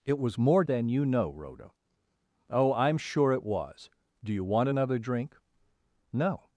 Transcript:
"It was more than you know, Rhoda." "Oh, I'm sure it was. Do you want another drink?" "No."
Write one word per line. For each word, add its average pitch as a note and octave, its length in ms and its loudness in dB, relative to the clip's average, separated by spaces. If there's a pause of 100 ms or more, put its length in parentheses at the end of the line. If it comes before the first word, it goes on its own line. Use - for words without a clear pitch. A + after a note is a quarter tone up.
"It C#3+ 140 0
was B2 180 -2
more D3+ 280 4
than B2 260 0
you C3 160 0
know, A#2+ 260 2
Rhoda." C#2+ 420 -14 (760)
"Oh, C3 240 2
I'm C3+ 240 2
sure C#3+ 360 0
it B2+ 100 0
was. F#2 480 -6 (340)
Do G#2+ 80 -4
you F#2+ 120 -2
want A2+ 260 2
another C3+ 320 0
drink?" A#2+ 360 -4 (800)
"No." D3+ 280 -2 (160)